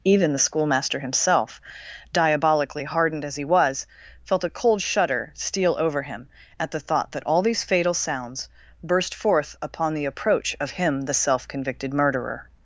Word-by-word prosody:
Even 190 Hz, -5 st, +4 dB
the 135 Hz, -, -2 dB
Schoolmaster 140 Hz, -2 st, +2 dB
himself, 130 Hz, -1 st, +1 dB, 0.5 s
diabolically 155 Hz, -3 st, +2 dB
hardened 160 Hz, 0 st, 0 dB
as 145 Hz, -1 st, -6 dB
he 145 Hz, -1 st, -5 dB
was, 145 Hz, -5 st, +3 dB, 0.4 s
felt 190 Hz, -3 st, 0 dB
a 175 Hz, -, -1 dB
cold 220 Hz, +3 st, +2 dB
shudder -, -, 0 dB
steal 185 Hz, -3 st, 0 dB
over 155 Hz, -3 st, 0 dB
him 135 Hz, -2 st, -11 dB, 0.3 s
at -, -, -3 dB
the -, -, -4 dB
thought -, -, -2 dB
that -, -, -7 dB
all 165 Hz, +4 st, +3 dB
these 230 Hz, 0 st, +1 dB
fatal 175 Hz, -2 st, +2 dB
sounds 130 Hz, -6 st, -4 dB, 0.3 s
burst 180 Hz, +2 st, 0 dB
forth 155 Hz, -9 st, 0 dB
upon 155 Hz, +1 st, -3 dB
the 150 Hz, -2 st, -3 dB
approach 140 Hz, +10 st, 0 dB
of 145 Hz, -2 st, -4 dB
him 155 Hz, -7 st, -1 dB
the 145 Hz, +1 st, -4 dB
self 130 Hz, -1 st, +2 dB
convicted 135 Hz, 0 st, -6 dB
murderer! 140 Hz, -3 st, -1 dB
150 Hz, 165 wpm, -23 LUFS, 140-175 Hz, 0.5 s, Even